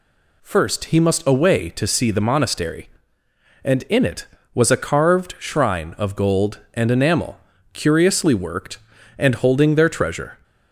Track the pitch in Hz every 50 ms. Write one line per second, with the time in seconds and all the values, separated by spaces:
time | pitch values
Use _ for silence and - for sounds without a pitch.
0 | _ _ _ _ _ _ _ _ _ - - - 143 107 - - - - - 160
1 | 165 165 160 - - 139 135 127 156 190 160 95 - 82 - - 113 104 - -
2 | 131 113 95 104 104 113 131 151 139 - - - 85 82 - - - - _ _
3 | _ _ _ _ _ _ _ _ _ _ _ _ _ - 135 131 - - - 247
4 | 226 90 85 - - _ - _ _ _ _ 120 120 - 131 - - - 143 143
5 | 156 170 180 185 180 - - - - - - 156 135 110 92 85 78 82 - -
6 | 104 98 98 - 101 101 98 95 101 104 107 - - _ _ 117 117 113 123 127
7 | 135 156 175 - - - - - _ _ _ _ _ _ _ - - 151 151 160
8 | 170 190 190 - - 170 123 95 87 82 85 92 - - - - _ _ _ _
9 | - - _ - - 135 120 - - 127 131 135 151 151 151 151 160 165 - -
10 | - 82 82 - 62 60 - _ _ _ _ _ _ _